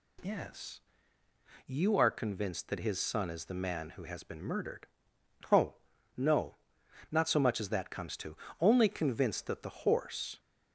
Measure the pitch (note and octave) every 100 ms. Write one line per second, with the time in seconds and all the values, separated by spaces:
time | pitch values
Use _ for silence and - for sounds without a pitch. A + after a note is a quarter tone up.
0 | _ - F3+ G#3 A2 - - - _ _
1 | _ _ _ _ _ - - C3+ G3 F#3+
2 | A#2 - A2 F#2+ G2+ F2 - F#2 G#2+ F#2+
3 | - A#2 F2+ E2 - F#2 F#2 E2+ D#2+ -
4 | D#2+ F2 - D#2+ G2 G3+ G#2+ - - _
5 | _ _ _ _ - G3 F2+ - _ _
6 | _ - C#3 C#3 D2 - _ _ _ -
7 | - D#3 D#3+ D3+ C3+ - G2+ G2+ F2+ -
8 | E2+ - - E2 - - F3+ B3 G#3+ -
9 | D3+ A#2 B2 - - G#2+ G#2 - - -
10 | - - - - _ _ _